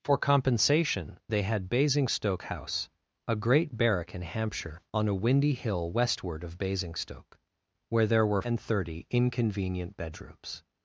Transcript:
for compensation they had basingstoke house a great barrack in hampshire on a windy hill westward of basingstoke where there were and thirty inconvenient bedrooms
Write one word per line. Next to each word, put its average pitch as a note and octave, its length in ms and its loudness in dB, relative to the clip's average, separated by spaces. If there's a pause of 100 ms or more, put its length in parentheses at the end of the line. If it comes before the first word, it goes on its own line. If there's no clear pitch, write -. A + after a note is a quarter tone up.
for C#3 140 2
compensation C3+ 1000 2 (100)
they G#2 140 2
had G2 260 -2
basingstoke B2+ 760 0
house - 460 -6 (380)
a A#2 80 0
great B2 420 2
barrack G#2+ 380 0
in F#2 80 -4
hampshire F2 580 -4 (100)
on G#2+ 160 2
a G#2 60 2
windy C3 400 4
hill F2+ 380 -2
westward F2+ 520 -2
of E2+ 140 -8
basingstoke F#2+ 800 -6 (520)
where A2+ 180 4
there A2 180 4
were G#2 200 2
and A2+ 160 0
thirty E2+ 500 -2
inconvenient G2+ 840 0
bedrooms - 680 -10 (220)